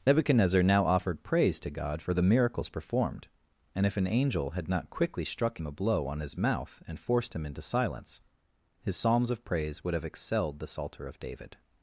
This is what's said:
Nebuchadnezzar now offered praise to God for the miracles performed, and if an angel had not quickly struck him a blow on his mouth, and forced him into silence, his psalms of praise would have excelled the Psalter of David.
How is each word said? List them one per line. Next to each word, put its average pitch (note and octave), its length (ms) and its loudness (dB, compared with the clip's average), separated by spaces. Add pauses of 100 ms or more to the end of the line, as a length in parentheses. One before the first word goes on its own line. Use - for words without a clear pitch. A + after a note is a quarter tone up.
Nebuchadnezzar A#2+ 580 6
now G2 220 6
offered F2 380 2
praise C#3+ 360 2
to - 100 -6
God D2 320 -4
for F2+ 140 -2
the F2 100 4
miracles A#2+ 460 4
performed, - 580 -4 (480)
and G2 100 2
if G2+ 120 0
an F#2+ 100 0
angel G2+ 440 0
had E2 180 -6
not F2+ 220 -2
quickly F#2+ 340 -4
struck - 360 -4
him D#2+ 120 -6
a D2 40 -6
blow F#2 360 -2
on D2 120 -4
his D2 160 -6
mouth, G2+ 520 -4
and D#2+ 120 -8
forced - 360 -2
him D#2 100 -4
into C#2+ 160 -8
silence, G2 600 -4 (600)
his - 160 0
psalms A#2+ 320 2
of B2 140 -4
praise D#2 400 -4
would F2 100 -2
have D#2+ 100 -2
excelled D#2+ 560 -2
the D#2 80 -6
Psalter C#2+ 400 -8
of - 120 -12
David. - 380 -12 (240)